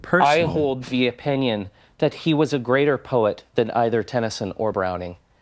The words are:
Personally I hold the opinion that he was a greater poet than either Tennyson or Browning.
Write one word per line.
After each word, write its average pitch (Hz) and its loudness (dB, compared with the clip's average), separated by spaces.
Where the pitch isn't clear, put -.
Personally 165 4
I 165 2
hold 135 -2
the 127 0
opinion 120 -2
that - -2
he 160 2
was 147 2
a 143 -2
greater 131 2
poet 110 0
than 113 0
either 117 2
Tennyson 110 -4
or 110 -2
Browning. 90 -4